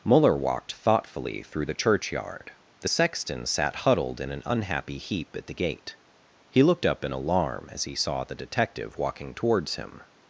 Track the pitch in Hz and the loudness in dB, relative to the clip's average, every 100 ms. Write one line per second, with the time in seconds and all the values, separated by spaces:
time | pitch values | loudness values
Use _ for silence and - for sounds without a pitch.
0 | 104 139 143 73 65 62 - - 110 110 | 6 6 8 4 0 -2 -6 -2 2 2
1 | - 71 62 52 - 78 71 76 117 101 | 0 -8 -6 -8 -8 -6 -4 0 2 2
2 | - 67 71 90 - - _ _ - - | 0 -6 -6 -12 -16 -20 _ _ -2 0
3 | 165 - - 67 60 - 73 - 139 104 | 0 -2 -6 -6 -4 0 -2 0 2 2
4 | 65 64 67 69 - 120 98 71 67 69 | 0 -4 -6 -6 -2 -2 -2 -4 -4 -10
5 | - 98 - - - - 87 64 - - | -4 -4 -4 -10 -10 -4 -2 -4 -12 -18
6 | _ _ _ _ _ 127 139 - 87 71 | _ _ _ _ _ 4 6 4 2 0
7 | 71 67 71 90 76 52 50 - - 69 | -4 -4 2 2 2 -4 -10 -10 -8 -4
8 | - 67 65 67 67 - 113 - 53 - | -2 -2 -6 -10 -6 -2 -2 -2 -10 -4
9 | 69 - 69 64 117 107 76 - 52 - | -4 -4 -12 -4 2 2 0 -8 -10 -16
10 | - _ | -20 _